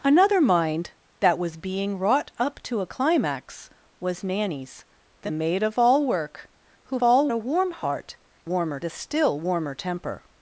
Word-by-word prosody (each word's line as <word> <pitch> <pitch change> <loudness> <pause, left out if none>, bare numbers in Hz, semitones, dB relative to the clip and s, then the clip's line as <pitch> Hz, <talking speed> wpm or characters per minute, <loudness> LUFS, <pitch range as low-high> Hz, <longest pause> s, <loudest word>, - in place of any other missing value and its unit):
Another 370 +7 +6
mind 170 - +2 0.3
that 180 -4 +5
was 170 -2 -4
being 190 +2 -4
wrought 235 +10 +2
up 275 +4 -1
to 230 -5 -2
a 185 - -4
climax 315 +6 -1 0.3
was 180 0 -4
Nanny's, 185 -9 -4 0.4
the - - -5
maid 160 +4 -1
of 215 +1 0
all 255 +4 +5
work, 160 - -3 0.4
who 260 - -3
all 250 +3 +5
a 230 - 0
warm 345 - 0
heart 340 - -5 0.3
warmer 170 -5 -2
a 170 - -2
still 295 - 0
warmer 165 -4 -2
temper. 175 +5 -6
195 Hz, 155 wpm, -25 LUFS, 170-265 Hz, 0.4 s, Another